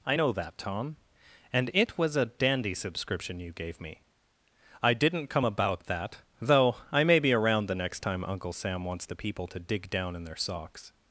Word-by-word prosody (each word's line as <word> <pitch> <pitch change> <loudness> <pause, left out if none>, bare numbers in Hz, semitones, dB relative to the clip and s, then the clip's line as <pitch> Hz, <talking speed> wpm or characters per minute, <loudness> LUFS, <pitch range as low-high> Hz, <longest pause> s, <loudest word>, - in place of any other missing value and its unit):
"I - - +3
know - - +3
that, - - -7
Tom, 115 +10 -5 0.6
and 125 0 +2
it 215 -1 +4
was 160 -3 +1
a 125 - +4
dandy 125 -4 +1
subscription 90 -1 -5
you 85 -1 -11
gave 85 0 -9
me. 80 -2 -13 0.8
I 120 0 +6
didn't 155 +4 +2
come 135 -3 +2
about 100 -4 0
that, - - -5 0.2
though 130 0 +6 0.2
I 145 +2 +5
may 170 -1 +8
be 140 -4 +4
around 110 -2 +3
the 95 - -2
next 90 -1 -4
time 95 -3 -3
Uncle 90 -2 -6
Sam 90 0 -4
wants 90 -1 -4
the 90 - -9
people 95 -3 -6
to 90 - -9
dig 95 +2 -5
down 90 -2 -3
in 85 0 -10
their 80 -1 -12
socks. - - -6
105 Hz, 200 wpm, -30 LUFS, 90-130 Hz, 0.8 s, may